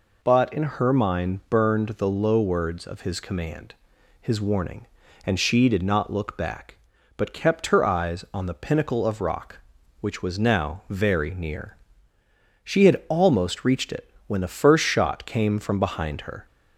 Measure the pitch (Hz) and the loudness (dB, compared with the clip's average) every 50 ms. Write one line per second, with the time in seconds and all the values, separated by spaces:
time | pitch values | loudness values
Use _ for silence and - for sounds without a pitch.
0 | _ _ _ _ _ 123 123 127 123 - - 151 156 143 - - 127 123 135 135 | _ _ _ _ _ 4 4 4 4 0 -2 -4 -4 -4 -2 -2 0 2 2 2
1 | 110 95 90 90 90 90 92 95 - _ 117 113 110 110 110 110 110 107 107 - | 2 0 0 0 -2 -2 -4 -6 -4 _ 2 2 2 2 2 0 -2 -4 -4 -2
2 | 101 98 98 98 104 107 110 113 107 95 90 87 82 82 85 87 - - - - | -2 -2 0 0 0 2 2 2 2 0 -2 -2 -2 -4 -6 -10 -12 -14 -14 -8
3 | - 95 87 - - - 98 90 82 82 82 82 - - - _ _ _ _ _ | -8 -8 -8 -8 -8 -8 -6 -6 -6 -8 -10 -14 -18 -20 -20 _ _ _ _ _
4 | _ _ _ _ _ - 113 104 104 101 104 95 87 - - 107 - _ _ _ | _ _ _ _ _ -4 -4 -2 0 -2 0 -2 -2 -4 -8 -14 -18 _ _ _
5 | _ _ - _ - - 95 87 - - - 120 127 127 110 90 90 98 101 104 | _ _ -20 _ -4 -2 -2 -2 0 0 2 4 4 4 2 0 0 0 0 -2
6 | - - 101 98 104 - - - 85 78 - - - - - _ _ _ _ _ | -2 -2 -4 -6 -6 -6 -8 -6 -6 -6 -6 -10 -16 -20 -20 _ _ _ _ _
7 | _ _ _ - 107 - - - - 214 214 - - - - 196 - 107 92 85 | _ _ _ -6 -6 -6 -6 0 0 0 0 0 -2 2 2 2 4 2 2 0
8 | 85 85 85 92 - _ - 98 92 90 85 - - - 151 156 147 - 127 117 | -2 -2 -6 -8 -10 _ -8 -6 -6 -6 -6 -8 -4 0 0 0 0 0 -2 0
9 | 98 110 107 - 92 80 - - - _ - - _ - _ _ _ _ _ - | 0 -2 -2 -2 -2 -2 -2 -4 -8 _ -20 -20 _ -20 _ _ _ _ _ -6
10 | - 104 - - - 92 87 98 110 117 113 90 76 73 82 98 - - 104 92 | -6 -6 -6 -4 -6 -6 -2 0 2 2 2 2 0 -4 -8 -12 -10 -10 -4 0
11 | 107 104 95 80 76 78 95 90 85 78 76 85 - - - _ - _ _ _ | 2 2 2 2 0 -4 -6 -6 -6 -6 -8 -8 -12 -14 -18 _ -20 _ _ _
12 | _ _ _ _ _ _ _ _ _ _ _ _ _ - - 196 202 185 147 - | _ _ _ _ _ _ _ _ _ _ _ _ _ -2 4 8 8 8 8 6
13 | - - 156 165 185 190 139 95 90 92 - - - 131 131 - - - - - | -2 -4 0 4 4 4 6 4 2 0 -4 -2 0 0 0 0 -2 -8 -8 -10
14 | - _ _ - _ - 104 98 90 87 - - - 143 156 160 - - - - | -10 _ _ -20 _ -4 -2 -2 -2 -4 -4 4 6 6 6 6 4 0 0 0
15 | 95 78 - - - - - 117 107 107 104 104 - - 101 98 101 95 - - | 0 0 -2 -6 -12 -6 -2 0 0 2 0 0 -2 -2 0 0 0 -2 -2 -4
16 | 80 78 73 - - - - - - _ _ _ _ _ _ | -4 -4 -6 -8 -10 -12 -14 -14 -18 _ _ _ _ _ _